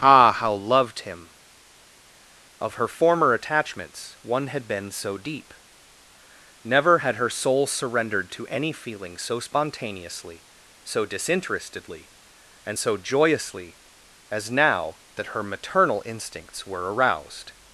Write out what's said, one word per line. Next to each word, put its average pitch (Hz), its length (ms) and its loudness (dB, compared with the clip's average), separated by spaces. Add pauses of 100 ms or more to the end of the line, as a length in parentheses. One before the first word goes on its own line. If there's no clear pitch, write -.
Ah, 131 280 10
how 113 200 -2
loved 113 500 2
him! 85 280 -14 (1300)
Of 110 160 -6
her 117 120 -2
former 165 460 4
attachments - 880 -4
one 127 260 -2
had 131 180 -6
been 101 280 -4
so 98 240 -6
deep; 131 360 -12 (1080)
never 143 360 4
had 139 180 0
her 117 160 -2
soul 139 340 2
surrendered 113 680 -2
to 117 140 -10
any 156 240 -4
feeling 98 460 -12
so 120 220 -6
spontaneously, 98 1040 -6 (380)
so 110 240 -2
disinterestedly, 95 1040 -6 (520)
and 107 160 -6
so 107 200 0
joyously 120 800 0 (520)
as 107 220 -6
now 117 480 2 (160)
that 107 120 -8
her 110 160 -6
maternal 104 600 0
instincts - 640 -12
were 92 260 -6
aroused. 104 600 0 (200)